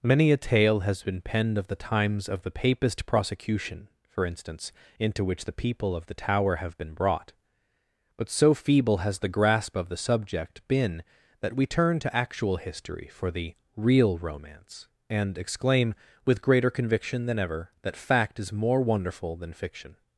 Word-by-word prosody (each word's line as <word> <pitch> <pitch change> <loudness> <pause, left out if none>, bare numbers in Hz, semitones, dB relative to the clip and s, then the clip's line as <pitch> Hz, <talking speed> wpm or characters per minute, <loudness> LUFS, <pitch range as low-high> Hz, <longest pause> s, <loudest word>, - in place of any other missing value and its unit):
Many 145 +5 +6
a 145 - +6
tale 110 -5 +4
has 100 -1 -2
been 95 -2 -5
penned 110 +2 0
of 95 - -6
the 100 - -5
times 105 -1 -1
of 95 -2 -5
the - - -6
Papist 130 -1 0
prosecution, 100 -2 -2 0.2
for 95 - -1
instance, 85 -2 -9 0.3
into 110 -2 -1
which 95 -1 -3
the - - -10
people 110 -6 -2
of 85 -1 -7
the - - -11
Tower 100 -2 +1
have 85 0 -8
been 80 - -10
brought, - - -1 0.8
but - - -6
so 150 0 +7
feeble 135 -7 +3
has 95 +1 -2
the 95 -3 -4
grasp 105 -3 +3
of 90 -2 -3
the 90 - -7
subject 110 0 -2
been 115 -11 +1 0.4
that 120 - -4
we 135 0 +3
turn 170 +2 +2
to 125 - -3
actual 115 -5 0
history 85 - -10
for 90 - -5
the 85 -1 -7 0.2
"real 115 -4 +5
romance" 75 -3 -12 0.2
and 100 -3 -2
exclaim, 125 +5 +2 0.3
with 130 -2 +3
greater 125 -2 +5
conviction 120 0 -1
than 120 -2 -1
ever, 85 -3 -4
that - - -6
fact - - +2
is 100 -1 -7
more 115 +5 +2
wonderful 95 -7 -2
than 85 -1 -11
fiction. - - -11
105 Hz, 175 wpm, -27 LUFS, 90-120 Hz, 0.8 s, so